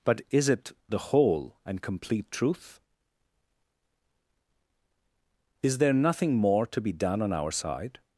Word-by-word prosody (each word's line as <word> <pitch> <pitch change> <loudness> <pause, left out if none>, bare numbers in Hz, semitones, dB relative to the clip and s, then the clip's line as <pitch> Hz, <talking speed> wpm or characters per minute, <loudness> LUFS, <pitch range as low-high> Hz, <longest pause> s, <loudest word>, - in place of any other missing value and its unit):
But 120 -2 +2
is 140 0 +4
it 135 - 0 0.2
the - - -1
whole - - +2
and 95 -1 -7
complete 100 +3 -5
truth? - - -3 2.8
Is 135 -1 +1
there 145 -2 +5
nothing 160 +1 +3
more 105 0 +4
to 130 - -4
be 105 -5 -3
done 100 +4 -1
on 105 -2 -1
our 75 -2 -3
side? - - -5
110 Hz, 130 wpm, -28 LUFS, 100-135 Hz, 2.8 s, there